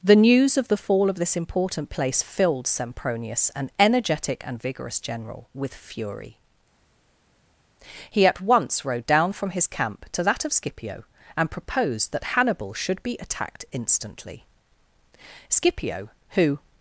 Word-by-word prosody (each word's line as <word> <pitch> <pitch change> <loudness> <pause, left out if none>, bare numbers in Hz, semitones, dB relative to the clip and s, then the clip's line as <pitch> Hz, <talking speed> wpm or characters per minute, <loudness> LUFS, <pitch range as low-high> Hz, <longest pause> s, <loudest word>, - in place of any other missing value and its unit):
The 205 +2 +9
news 245 +6 +7
of 260 -3 +1
the 210 -2 +1
fall 195 0 +3
of 190 - -11
this 175 +1 0
important 175 -2 -3
place 130 -2 +1
filled 160 -10 0
Sempronius, 120 -2 -1
an 135 -1 -5
energetic 200 - +3
and 120 -2 -7
vigorous 130 +3 -5
general, 115 +1 -9
with 135 -1 -7
fury. 105 -3 -11 1.7
He 195 -3 +5
at 180 - +3
once 230 - +3
rode 120 -3 -4
down 160 +6 +4
from 200 -1 -5
his 180 -2 +1
camp 105 -3 -5
to 175 - -2
that 210 +9 +1
of 300 - -1
Scipio - - -4 0.3
and - - +1
proposed - - -2
that - - -3
Hannibal 225 - +1
should 185 - -3
be 245 -1 -5
attacked - - -7
instantly. - - -2 1.0
Scipio, 350 0 +1 0.2
who 150 -6 +2
175 Hz, 145 wpm, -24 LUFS, 130-205 Hz, 1.7 s, The